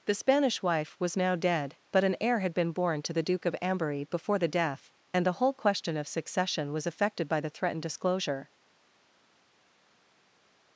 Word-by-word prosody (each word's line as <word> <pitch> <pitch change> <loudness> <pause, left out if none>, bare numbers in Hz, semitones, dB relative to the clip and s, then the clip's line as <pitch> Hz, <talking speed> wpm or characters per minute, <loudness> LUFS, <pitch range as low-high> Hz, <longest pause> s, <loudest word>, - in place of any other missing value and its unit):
The 205 - +2
Spanish 265 -1 +3
wife 160 -3 0
was 175 -2 -1
now 185 -1 +2
dead, 165 -5 0 0.2
but 190 -1 +5
an 190 -1 +3
heir 235 +1 +2
had 185 -4 -2
been 170 -2 +1
born 165 -3 0
to 165 - -3
the 165 - +2
Duke 180 +3 0
of 175 - +1
Ambury 160 -6 -1
before 200 +4 0
the 170 - +2
death, 155 -3 -2 0.2
and 180 0 +3
the 180 +3 0
whole 265 +2 +5
question 200 - 0
of 150 -1 -4
succession 165 -2 -1
was 155 +1 -3
affected 170 0 -1
by 155 0 +1
the 155 - -4
threatened 160 0 -3
disclosure. 165 -4 -2
175 Hz, 180 wpm, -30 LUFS, 155-185 Hz, 0.2 s, but